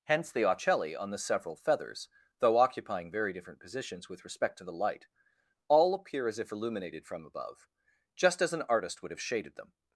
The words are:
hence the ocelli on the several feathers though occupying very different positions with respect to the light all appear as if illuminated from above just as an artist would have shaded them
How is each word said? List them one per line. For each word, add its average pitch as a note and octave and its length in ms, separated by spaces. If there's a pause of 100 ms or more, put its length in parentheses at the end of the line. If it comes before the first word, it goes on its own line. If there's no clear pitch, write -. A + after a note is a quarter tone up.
hence D#3 260
the A2+ 140
ocelli G2 500
on G2+ 160
the G2+ 60
several G2 380
feathers D2 540 (300)
though A#2 180
occupying G#2+ 540
very G#2 220
different F2 260
positions F#2+ 500
with F2+ 140
respect - 340
to - 60
the F2 100
light F2+ 340 (600)
all E3 260
appear D3 340
as A2 120
if G#2+ 120
illuminated G#2 540
from E2 200
above C#2+ 420 (480)
just F3+ 260
as E3 100
an D#3+ 120
artist G#2+ 380
would D#2 100
have D#2+ 100
shaded G2+ 340
them - 180 (220)